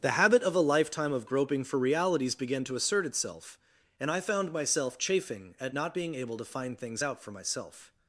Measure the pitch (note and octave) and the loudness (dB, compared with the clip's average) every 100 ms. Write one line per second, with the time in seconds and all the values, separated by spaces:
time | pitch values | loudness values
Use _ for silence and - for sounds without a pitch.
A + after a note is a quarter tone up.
0 | C3+ B2+ G#3 A#3+ F#3+ F3 D3+ D3 D#3 - | 2 6 6 6 6 4 6 4 2 0
1 | D3 C3 A2 C3+ C#3 C#3 C3 C3+ B2+ D3+ | -2 -2 0 0 2 0 0 0 2 2
2 | F#3 E3 B2+ - B2+ C3+ C3 B2 - G3+ | 2 2 0 -2 -4 -4 -4 -2 0 0
3 | D#3+ - G2+ D#2+ - - _ _ _ _ | 0 -4 -4 -8 -16 -20 _ _ _ _
4 | C#3 F3 F#3 G3+ F#3 D#3 C#3+ D#3+ C3 - | -2 -2 0 0 0 -2 0 0 0 -2
5 | - F#3+ - G#2+ F#2 - C3 C#3 E3 F3+ | 0 0 0 -10 -12 -8 -6 -4 -4 -4
6 | E3+ C#3 B2 A2+ A#2+ C3+ B2+ A#2+ A#2+ A2+ | -4 -6 -6 -6 -6 -6 -6 -8 -8 -4
7 | C#3+ B2+ - G2 - C3+ F2 - - _ | -4 -4 -12 -10 -6 -6 -8 -16 -20 _